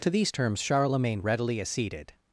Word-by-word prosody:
To - - +2
these 205 +1 +2
terms 115 -7 -1
Charlemagne 135 -6 +1
readily 115 +3 -1
acceded. 95 - -4
120 Hz, 155 wpm, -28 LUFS, 105-140 Hz, -, To